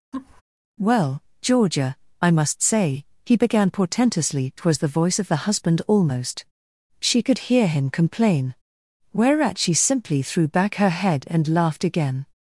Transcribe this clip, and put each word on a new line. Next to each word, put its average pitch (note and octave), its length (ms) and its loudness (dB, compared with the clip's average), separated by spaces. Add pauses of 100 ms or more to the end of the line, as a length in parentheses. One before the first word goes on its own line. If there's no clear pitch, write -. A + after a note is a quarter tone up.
(800)
"Well, F#3+ 420 0 (200)
Georgia, D#3 560 0 (240)
I F3 100 4
must D#3 300 0
say," D3+ 460 -2 (180)
he A#3+ 100 4
began G#3+ 360 2
portentously E3+ 840 -2
'twas E3 200 0
the D3 180 -4
voice E3 240 0
of G3 80 -4
the D#3 180 -2
husband F3 420 0
almost. D3 580 0 (560)
She - 220 0
could - 260 -2
hear B3 180 4
him C#3+ 220 0
complain. E3 680 0 (560)
Whereat B3+ 460 0
she - 160 0
simply D#3+ 480 0
threw D#3+ 260 0
back F#3 280 -2
her G3 160 2
head E3+ 380 -2
and D#3+ 200 0
laughed E3 340 0
again. C#3 440 -2 (200)